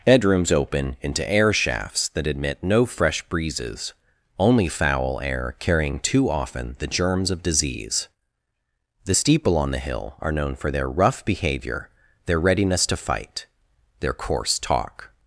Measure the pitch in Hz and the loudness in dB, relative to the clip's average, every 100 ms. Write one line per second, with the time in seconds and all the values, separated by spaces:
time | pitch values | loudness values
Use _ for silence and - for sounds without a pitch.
0 | - 127 101 95 85 78 67 71 67 65 | 6 6 6 4 4 2 2 -2 -2 -4
1 | 71 69 - 104 107 98 - 57 50 - | -6 -4 0 4 4 2 -2 -4 -6 -6
2 | - 80 76 69 71 71 90 107 123 - | -4 -4 -4 -2 -4 -4 2 2 2 2
3 | 80 - - 85 80 71 60 52 - - | 0 0 -4 -4 -2 -4 -8 -8 -12 -12
4 | _ _ _ - 101 123 82 - 76 67 | _ _ _ 2 4 4 2 0 0 0
5 | 65 62 69 64 62 - - 82 73 67 | -2 -4 -4 -4 -6 -4 0 2 2 -2
6 | - 135 123 76 67 - 62 64 71 - | 0 2 2 0 -4 -6 -8 -8 -4 0
7 | 90 92 95 87 87 78 73 58 53 - | 2 2 0 -2 0 0 0 -6 -6 -6
8 | - _ _ _ _ _ _ _ _ _ | -6 _ _ _ _ _ _ _ _ _
9 | - 95 - 156 - 82 71 65 71 58 | -2 0 2 2 2 2 0 -4 -6 -8
10 | 50 - 78 76 73 65 76 69 65 69 | -10 -8 -4 -2 -4 -4 -4 -4 -2 2
11 | 104 - - 98 82 67 62 58 - _ | 2 2 -6 -2 -2 -2 -6 -10 -12 _
12 | _ _ - 82 90 92 98 90 - 90 | _ _ -2 2 4 4 2 2 0 -2
13 | - 55 - - - _ _ _ _ _ | -4 -6 -6 -16 -18 _ _ _ _ _
14 | 67 - - 67 - - - 64 - - | -6 -4 -4 -4 -2 -4 0 -2 -2 -12
15 | - _ | -20 _